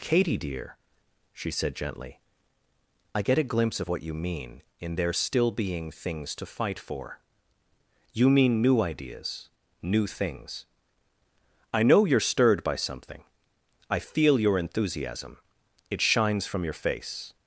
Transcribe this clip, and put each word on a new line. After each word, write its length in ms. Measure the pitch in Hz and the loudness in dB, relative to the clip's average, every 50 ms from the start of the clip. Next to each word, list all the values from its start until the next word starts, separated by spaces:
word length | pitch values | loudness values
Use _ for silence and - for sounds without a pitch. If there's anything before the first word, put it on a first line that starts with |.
"Katie 380 | - - 160 180 190 175 117 78 | -2 2 2 2 4 2 0 -2
dear," 400 | 76 71 65 64 60 - - _ _ _ _ _ _ _ _ _ _ _ | -2 -6 -6 -6 -10 -12 -16 _ _ _ _ _ _ _ _ _ _ _
she 200 | _ - - 82 | _ -8 -8 -6
said 240 | 73 - 82 76 69 | -4 -2 -4 -4 -4
gently, 460 | - 76 71 60 57 64 65 - _ _ _ _ _ _ _ _ _ _ _ _ _ _ _ _ _ _ _ _ | -4 -8 -8 -6 -8 -12 -14 -14 _ _ _ _ _ _ _ _ _ _ _ _ _ _ _ _ _ _ _ _
"I 80 | 107 | -2
get 180 | 101 - 131 | 2 2 2
a 60 | 151 147 | 2 2
glimpse 380 | 120 113 117 117 113 - - | 0 2 2 2 2 0 -2
of 100 | 92 87 | -2 -2
what 140 | 87 80 | -2 -2
you 100 | 76 82 | -2 -6
mean 500 | 78 78 85 90 87 73 65 60 58 67 _ _ _ _ | -4 -2 -2 -2 -4 -4 -6 -10 -14 -18 _ _ _ _
in 180 | 87 85 85 | -6 -4 -2
there 180 | 82 87 87 85 | 0 0 0 0
still 360 | - - - - 123 120 120 | -2 -2 0 0 2 2 2
being 380 | 107 117 104 95 90 85 80 80 | 0 -2 -2 -2 -2 -4 -6 -8
things 460 | - - - 90 82 78 73 - - | -10 -8 -6 -6 -6 -6 -6 -8 -8
to 80 | - - | -10 -10
fight 340 | - - - 113 104 95 - | -12 -6 -4 -4 -4 -4 -8
for. 440 | - - 76 69 64 - - _ _ _ _ _ _ _ _ _ _ _ _ _ _ _ _ _ _ _ | -8 -8 -8 -8 -8 -12 -16 _ _ _ _ _ _ _ _ _ _ _ _ _ _ _ _ _ _ _
You 160 | _ 110 123 135 | _ 4 4 6
mean 320 | 139 139 131 127 117 110 | 6 6 6 4 4 4
new 220 | 113 131 131 117 | 4 4 4 4
ideas; 640 | 98 85 78 69 69 62 58 57 - - - - - _ _ _ _ _ _ _ | 2 0 -4 -8 -10 -12 -12 -10 -10 -10 -10 -10 -16 _ _ _ _ _ _ _
new 260 | - 87 98 110 104 | -4 0 0 2 0
things. 600 | 98 - - 98 87 71 62 52 - - - - _ _ _ _ _ _ _ _ _ _ _ _ _ _ _ _ _ _ _ _ _ | 0 -2 -4 -4 -4 -4 -10 -14 -14 -16 -16 -16 _ _ _ _ _ _ _ _ _ _ _ _ _ _ _ _ _ _ _ _ _
I 120 | - 113 113 | 0 2 6
know 220 | 120 156 202 214 | 6 6 6 6
you're 140 | 175 139 110 | 4 4 2
stirred 440 | - - - - 127 117 104 82 - | 2 0 2 4 6 6 4 4 0
by 120 | 78 71 | -4 -2
something. 480 | - - - 67 64 - - - - - _ _ _ _ _ _ _ _ _ _ _ _ | -2 -4 -6 -8 -12 -12 -16 -16 -16 -16 _ _ _ _ _ _ _ _ _ _ _ _
I 120 | _ 104 - | _ -4 -4
feel 400 | - - - 160 156 147 143 120 | -4 -4 0 4 4 4 4 6
your 180 | 107 104 98 | 4 4 4
enthusiasm; 800 | 92 85 87 - 113 107 90 - 80 67 60 58 - - 62 - - _ _ _ _ _ _ _ _ _ _ | 2 0 0 -2 -2 -2 -2 -2 -4 -6 -6 -8 -10 -12 -14 -16 -18 _ _ _ _ _ _ _ _ _ _
it 100 | 101 92 | -4 -2
shines 460 | - - - 120 110 107 104 101 - | 0 2 2 2 2 2 0 0 -2
from 160 | - - 95 90 | -2 -4 -2 -2
your 100 | 80 78 | -2 -4
face. 640 | - - 80 69 57 - - - - - - _ _ _ | -2 -2 -2 -2 -2 -8 -12 -12 -12 -14 -14 _ _ _